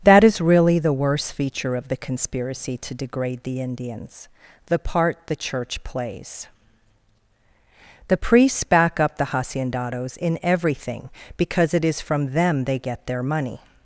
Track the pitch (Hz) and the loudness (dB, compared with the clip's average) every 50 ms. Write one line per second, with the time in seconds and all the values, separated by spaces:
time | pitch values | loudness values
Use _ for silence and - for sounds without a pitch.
0 | - 202 196 202 214 226 208 - 170 165 175 175 170 170 170 170 151 160 139 135 | 8 10 10 10 8 8 6 4 4 6 6 6 6 6 4 4 2 0 0 2
1 | 143 139 143 147 - - - - 143 135 - - - 131 123 123 131 131 135 - | 0 0 0 -2 -4 -8 -4 -4 -4 -4 -4 -4 -4 -4 -4 -4 -4 -6 -6 -6
2 | - - 156 147 - - - 127 123 131 131 - - - 127 123 - - 131 123 | -4 -8 -6 -6 -6 -6 -6 -6 -6 -6 -8 -8 -8 -8 -8 -8 -8 -12 -10 -10
3 | 139 123 - 135 127 127 127 123 - 131 131 127 131 127 123 120 123 120 113 - | -10 -8 -6 -6 -4 -4 -6 -6 -8 -8 -6 -6 -6 -6 -6 -6 -8 -10 -8 -10
4 | 85 - - - - - _ _ - - - _ _ - 175 165 _ - - 175 | -14 -16 -18 -20 -20 -20 _ _ -20 -20 -20 _ _ -4 -4 -2 _ -2 0 0
5 | 165 170 - _ _ - 151 _ - - - 127 123 - - - - - - 135 | 0 0 -2 _ _ -10 -8 _ -6 -6 -6 -6 -6 -6 -10 -10 -10 -8 -8 -8
6 | 123 117 95 - - - - - - - _ _ _ _ _ _ _ _ _ _ | -8 -8 -10 -12 -16 -16 -16 -16 -18 -18 _ _ _ _ _ _ _ _ _ _
7 | _ _ _ _ _ _ _ _ _ _ _ _ _ _ _ _ - - - _ | _ _ _ _ _ _ _ _ _ _ _ _ _ _ _ _ -20 -20 -20 _
8 | - - 185 180 - - 233 240 262 269 - - - _ 180 170 170 170 - - | -2 -2 -2 -2 2 4 6 6 6 4 2 -4 -2 _ 4 4 4 2 0 0
9 | 151 151 - - 143 - - 131 123 - - 135 131 127 120 123 123 123 123 123 | -2 -2 0 -4 -4 -2 -2 -4 -4 -4 -6 -4 -4 -4 -4 -4 -6 -6 -6 -6
10 | 127 131 - - - 165 165 - - 175 180 175 170 160 139 - - - 117 113 | -8 -8 -8 -4 -2 -2 -2 -2 0 0 0 2 2 0 -2 -2 -6 -10 -10 -10
11 | - 127 - - - - - - 175 - - 185 170 156 - 170 156 165 151 - | -12 -16 -20 -20 -20 -20 -4 -4 -4 -2 2 0 2 2 2 2 2 0 -2 -2
12 | - - 156 147 143 131 131 156 175 180 160 135 127 135 135 127 - 127 120 - | -4 -2 0 0 0 0 0 0 0 2 0 0 0 -2 -2 -4 -4 -6 -8 -8
13 | _ - 127 123 127 139 151 156 139 120 107 - - _ _ _ _ | _ -6 -4 -4 -2 -2 -2 -4 -4 -6 -8 -12 -16 _ _ _ _